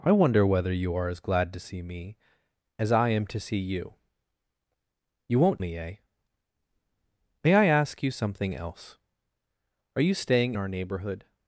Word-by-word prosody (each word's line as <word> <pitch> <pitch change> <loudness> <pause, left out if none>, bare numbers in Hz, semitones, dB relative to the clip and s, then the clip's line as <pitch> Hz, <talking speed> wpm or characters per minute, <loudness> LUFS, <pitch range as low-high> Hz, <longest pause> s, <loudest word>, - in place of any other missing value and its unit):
I 175 - +4
wonder 145 - +6
whether 95 -1 +1
you 90 -1 -2
are 90 0 -2
as 90 0 -7
glad 90 -1 -1
to 90 - -10
see 90 0 -11
me 90 +4 -12 0.6
as 110 +1 -1
I 120 +1 +4
am 105 -2 0
to 110 - -7
see 105 +1 -4
you? 95 -2 -6 1.3
You 120 - +2
won't 185 - +4
me 85 -2 -7
eh? 85 +4 -10 1.5
May 170 +5 +7
I 210 0 +8
ask 150 -2 +2
you 135 - 0
something 100 -6 -4
else? 85 0 -12 1.0
Are 135 - +1
you 190 +5 +3
staying 125 -7 +1
our 100 -1 -4
neighborhood?" 95 +1 -7
100 Hz, 160 wpm, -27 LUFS, 90-120 Hz, 1.5 s, I